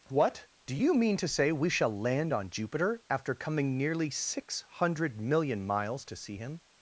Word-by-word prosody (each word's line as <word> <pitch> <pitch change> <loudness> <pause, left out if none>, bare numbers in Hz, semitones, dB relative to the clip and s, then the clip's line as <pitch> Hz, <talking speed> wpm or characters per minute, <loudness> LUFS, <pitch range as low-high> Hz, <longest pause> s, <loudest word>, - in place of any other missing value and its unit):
"What! - - +2 0.2
do 130 - -5
you 310 - +4
mean 225 -5 +4
to 180 - -1
say 145 0 +3
we 160 +2 +1
shall 115 -9 +2
land 130 +9 0
on 100 -7 -1
Jupiter 165 - -2
after 135 0 -1
coming 140 -2 -1
nearly 155 +3 0
six 135 - -2
hundred 165 -9 -1
million 125 -5 +1
miles 105 +5 -2
to - - -11
see 105 -2 -10
him? 145 +10 -10
140 Hz, 185 wpm, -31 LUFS, 115-165 Hz, 0.2 s, you